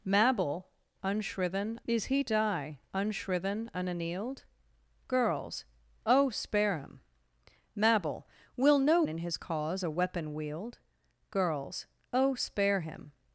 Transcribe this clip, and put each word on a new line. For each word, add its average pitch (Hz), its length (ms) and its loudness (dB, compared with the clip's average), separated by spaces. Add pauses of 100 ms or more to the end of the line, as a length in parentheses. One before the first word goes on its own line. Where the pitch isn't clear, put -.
MABEL: 196 640 2 (340)
(unshriven) 202 880 -2
Is 226 180 0
he 277 180 0
die, 190 560 -2 (120)
unshriven, 202 840 -2
unannealed? 180 680 -4 (640)
GIRLS: 233 560 0 (420)
Oh, 262 240 6
spare 208 480 0
him! 139 220 -12 (720)
MABEL: 196 540 0 (280)
Will 277 220 6
no 311 280 4
in 160 120 -4
his 170 180 -4
cause 165 460 -4
a 165 80 0
weapon 160 420 -2
wield? 156 460 -6 (500)
GIRLS: 175 560 -2 (260)
Oh, 269 220 4
spare 202 480 0
him! 151 320 -10 (220)